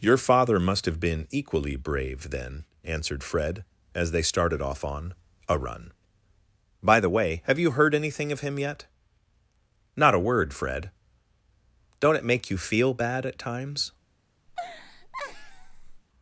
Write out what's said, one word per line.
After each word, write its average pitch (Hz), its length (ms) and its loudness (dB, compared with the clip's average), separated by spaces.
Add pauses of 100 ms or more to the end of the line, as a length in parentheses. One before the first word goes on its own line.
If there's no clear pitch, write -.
"Your 120 160 6
father 123 420 4
must 92 280 0
have 82 120 -2
been 82 300 -2
equally 73 460 -4
brave, 67 560 -6
then," 67 340 -8 (180)
answered 78 400 -6
Fred, 80 420 -2 (280)
as 87 160 0
they 82 140 0
started 82 360 0
off 69 240 -4
on, 73 300 -6 (340)
a 76 120 2
run. 57 340 -10 (880)
"By 110 180 8
the 95 100 4
way, 85 360 0
have 135 140 2
you 170 120 2
heard 147 220 4
anything 147 380 -2
of 139 80 -4
him 139 180 -4
yet?" 143 300 -6 (1080)
"Not 135 200 6
a 90 100 4
word, 101 300 2
Fred." 67 340 -4 (1080)
"Don't 156 160 6
it - 100 -4
make 123 240 2
you 98 80 0
feel 120 380 2
bad 127 320 -2
at 127 100 -8
times?" 131 540 -6 (2250)